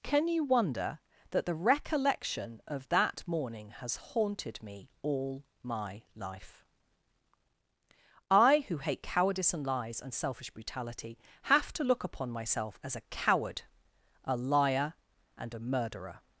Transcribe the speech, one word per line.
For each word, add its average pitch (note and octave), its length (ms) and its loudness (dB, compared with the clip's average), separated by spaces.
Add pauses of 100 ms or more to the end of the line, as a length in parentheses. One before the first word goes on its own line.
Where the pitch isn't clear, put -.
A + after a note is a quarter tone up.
Can D4+ 240 2
you E4 160 2
wonder D#3 560 2 (320)
that F3+ 140 2
the F3 80 0
recollection A3 1120 0
of C#3 220 -6
that F#3+ 380 0
morning A#2 500 -4
has - 200 -4
haunted - 640 -2
me G3+ 280 -12 (120)
all C3+ 440 -2 (180)
my G#2+ 380 -6 (140)
life? F#2+ 500 -10 (1600)
I, B3+ 380 8
who E3 100 -2
hate C#3 260 -2
cowardice F#3 500 2
and D3+ 120 -4
lies B2 360 -2
and C3 120 -8
selfish - 380 -2
brutality, A#2 680 -8 (260)
have C#4+ 300 2
to D#4 100 -4
look B3 200 2
upon B2+ 280 -4
myself A2+ 520 -4
as C3 120 -2
a A2+ 140 -8
coward, C3+ 540 0 (600)
a C3 100 0
liar, C#3 580 2 (440)
and A#2 160 -8
a A2+ 60 -8
murderer. A2+ 640 -4 (180)